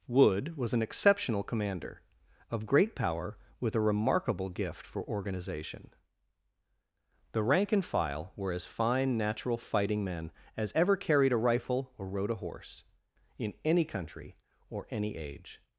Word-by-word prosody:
Wood 135 - +5
was 120 -3 -2
an 120 - +3
exceptional 125 - +3
commander, 100 -7 -4 0.5
of 110 -2 -3
great 185 - +4
power, 85 +5 -2 0.2
with 115 -3 -1
a - - +4
remarkable 105 - +1
gift 90 - -5
for - - -6
organization. 95 -5 -5 1.4
The 110 - +1
rank 145 - +3
and 200 -4 +3
file 75 +3 -2
were 95 -2 -3
as 90 0 -3
fine 125 +2 +1
natural 110 +2 -1
fighting 105 -2 0
men 85 -4 -5 0.3
as 110 -2 -2
ever 180 +5 +5
carried 145 -8 +4
a 120 - +4
rifle 125 +2 +1
or 95 -2 -7
rode 100 +3 -2
a - - -1
horse - - -9 0.5
in 105 - -4
any 165 +1 +4
country 95 - -9 0.3
or - - -7
any 105 -1 -3
age. 75 -3 -10
110 Hz, 150 wpm, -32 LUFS, 95-130 Hz, 1.4 s, Wood